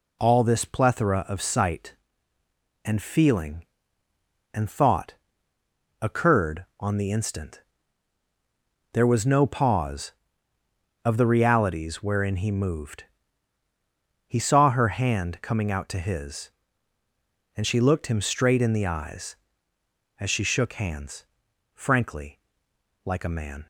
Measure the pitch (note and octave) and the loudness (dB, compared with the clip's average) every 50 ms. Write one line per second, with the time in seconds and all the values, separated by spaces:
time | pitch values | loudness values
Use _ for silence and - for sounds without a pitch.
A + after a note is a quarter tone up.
0 | _ _ _ _ A2 A2+ A#2+ B2 A#2 A2+ A#2 A2 - - - - C3 B2+ B2 - | _ _ _ _ 2 4 4 4 4 4 2 2 0 -6 -2 2 2 2 2 2
1 | A#2 G2+ G2 F#2+ F#2 - G2+ F2+ - - - A#2+ G2+ F2 D#2+ - - - - _ | 0 0 0 -2 -2 -4 -6 -6 -6 -4 0 0 0 0 0 -6 -12 -20 -20 _
2 | _ _ _ _ _ _ _ _ _ _ _ _ _ _ _ _ _ - G#2 G2 | _ _ _ _ _ _ _ _ _ _ _ _ _ _ _ _ _ -2 -2 -2
3 | - - - D#3+ D#3+ D3 A#2+ F#2 D#2 D2+ D#2 E2+ - _ _ _ _ _ _ _ | -4 -2 2 4 4 4 4 2 -2 -6 -10 -14 -16 _ _ _ _ _ _ _
4 | _ _ _ _ _ _ _ _ _ _ - G#2+ A2 G#2 - - D3 B2+ G2+ - | _ _ _ _ _ _ _ _ _ _ -6 -4 -4 -4 0 2 4 4 4 2
5 | - - - _ _ _ _ _ _ _ _ _ _ _ _ _ _ _ _ _ | -4 -10 -20 _ _ _ _ _ _ _ _ _ _ _ _ _ _ _ _ _
6 | - G#2 _ - - F3 D#3 A2 E2+ D#2 D#2 E2+ F#2 _ _ _ G2 G2+ G#2 G2+ | -8 -6 _ 0 2 4 4 4 2 -2 -6 -10 -12 _ _ _ -4 -4 -2 -2
7 | G2+ F#2+ G#2 A2+ A2 - - - D2+ C#2 - - _ _ _ _ _ _ _ _ | -2 -2 -2 -2 -4 -4 -8 -10 -12 -14 -16 -20 _ _ _ _ _ _ _ _
8 | _ _ _ _ _ _ _ _ _ _ _ _ _ _ _ _ _ _ - A#2 | _ _ _ _ _ _ _ _ _ _ _ _ _ _ _ _ _ _ 0 2
9 | A#2+ A#2+ A#2+ A2+ G2+ C3+ C#3 C#3 C#3+ - - - C3+ B2+ G#2+ F2+ D2+ C#2 C#2+ C#2 | 4 4 4 2 2 2 4 4 4 2 2 0 2 2 2 2 0 -4 -8 -10
10 | - - _ _ _ _ _ _ _ _ _ _ _ _ _ _ _ _ _ _ | -12 -14 _ _ _ _ _ _ _ _ _ _ _ _ _ _ _ _ _ _
11 | _ A#2+ A2+ A2+ B2 A2+ A#2 A#2 A#2 A#2 A#2 A2+ G#2+ F#2 F2 D#2+ D#2+ E2 E2 - | _ 0 2 4 4 4 4 4 4 4 4 4 2 0 -2 -4 -8 -8 -10 -8
12 | - G2+ G2+ G2+ G2 G2 G2 F2+ F#2+ G#2+ G2+ G2 G2 F#2 E2+ D#2 D2 - - - | -4 -2 -2 0 0 -2 -2 -2 -2 -2 -2 -2 -2 -2 -4 -6 -8 -12 -16 -20
13 | - _ _ _ _ _ _ _ _ _ _ _ _ _ _ _ _ _ _ _ | -20 _ _ _ _ _ _ _ _ _ _ _ _ _ _ _ _ _ _ _
14 | _ _ _ _ _ _ - A#2+ - - D3 C#3+ D3 C#3 A#2+ C3 A#2+ G2+ F#2 G2+ | _ _ _ _ _ _ -6 -4 0 4 4 6 6 6 4 2 2 0 2 0
15 | B2+ B2+ A#2 G2 F2 F2 E2+ - - - A#2+ A2 G#2 G#2 G2 F#2+ - - - F#2+ | 0 0 0 0 -2 -4 -8 -10 -6 -4 -2 -2 0 -2 -2 -4 -4 -6 -8 -6
16 | E2 G#2+ F#2+ D2+ C#2+ C#2+ D2 - - - _ _ _ _ _ _ _ _ _ _ | -4 -4 -4 -6 -6 -10 -12 -14 -16 -16 _ _ _ _ _ _ _ _ _ _
17 | _ _ _ _ _ _ _ _ _ _ _ - G#2+ - - A#2+ A#2+ C3+ D#3+ D#3 | _ _ _ _ _ _ _ _ _ _ _ -6 -4 0 2 4 4 4 4 2
18 | - - A#2 G#2 G2 - - - C3 B2+ B2+ B2 B2 A2+ A2 G#2+ G2+ F2+ E2 D#2 | 0 -2 -2 -2 -2 -4 -2 0 2 2 4 4 2 2 2 0 0 -2 -2 -4
19 | D2+ D2 - F#2 - - - _ _ _ _ _ _ _ _ _ _ _ _ _ | -6 -10 -12 -14 -14 -14 -16 _ _ _ _ _ _ _ _ _ _ _ _ _
20 | _ _ _ _ G2+ F#2+ - - G#2+ - - - B2 - - - G#2+ F2 D#2 D2 | _ _ _ _ -6 -4 -2 -2 -2 -2 0 0 -2 -2 -4 -6 -6 -6 -6 -8
21 | C#2+ C#2 - - _ _ _ _ _ _ _ _ _ _ _ _ - - C3+ B2 | -12 -14 -16 -18 _ _ _ _ _ _ _ _ _ _ _ _ 0 2 2 2
22 | A2+ - - D2 C#2+ C#2+ _ _ _ _ _ _ _ _ _ _ _ _ _ _ | 2 -2 -8 -12 -12 -12 _ _ _ _ _ _ _ _ _ _ _ _ _ _
23 | _ F#2+ F#2 F2 - F2 E2 E2 D2+ D2 C#2+ C#2+ D2 | _ -4 -4 -4 -2 -4 -4 -4 -6 -8 -12 -12 -14